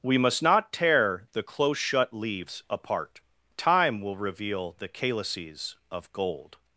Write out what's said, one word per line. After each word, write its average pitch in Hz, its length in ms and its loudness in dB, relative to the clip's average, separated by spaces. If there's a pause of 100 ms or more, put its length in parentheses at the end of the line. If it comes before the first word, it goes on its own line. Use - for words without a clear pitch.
We 131 140 4
must 127 240 4
not 185 320 4
tear 120 600 2
the 107 100 -4
close 143 360 -2
shut - 360 0
leaves 107 560 -8
apart, 95 520 -6 (380)
Time 165 400 4
will 98 160 -6
reveal 98 640 -4
the 98 100 -8
calyces 98 880 -6 (160)
of 87 220 -10
gold. 82 460 -6 (180)